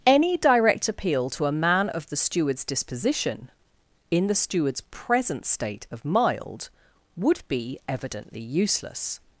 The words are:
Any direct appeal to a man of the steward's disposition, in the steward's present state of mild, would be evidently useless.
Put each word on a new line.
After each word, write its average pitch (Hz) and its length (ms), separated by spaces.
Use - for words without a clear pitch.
Any 302 300
direct 240 540
appeal 139 420
to - 140
a 143 60
man 175 380
of 156 200
the 156 60
steward's 147 500
disposition, 131 840
in 175 160
the 202 100
steward's 151 540
present 240 560
state 107 460
of 117 120
mild, 151 680
would 247 320
be 123 300
evidently 120 540
useless. - 800